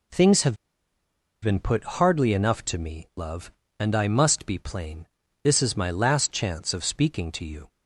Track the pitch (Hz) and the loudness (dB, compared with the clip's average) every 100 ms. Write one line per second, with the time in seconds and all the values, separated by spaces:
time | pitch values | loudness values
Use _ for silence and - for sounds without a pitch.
0 | _ - 185 202 139 107 _ _ _ _ | _ 4 6 6 2 -2 _ _ _ _
1 | _ _ _ _ 104 101 - 113 - - | _ _ _ _ -2 0 0 -2 -2 2
2 | 180 165 123 98 107 110 - 85 80 80 | 2 4 2 2 0 0 -4 -6 -6 -10
3 | - - 80 85 - _ _ _ 107 107 | -14 -10 -8 -8 -12 _ _ _ 0 0
4 | 104 110 156 - - 90 - 98 78 78 | 2 4 2 2 -2 -6 -6 -8 -8 -12
5 | 85 _ _ _ 147 143 127 107 90 87 | -16 _ _ _ 0 2 0 0 -2 0
6 | 120 143 - - 104 82 - 90 - - | 2 2 -2 -4 -4 -4 -6 -6 -6 -2
7 | 156 - 85 - 80 76 - _ | -2 -2 -6 -8 -10 -10 -14 _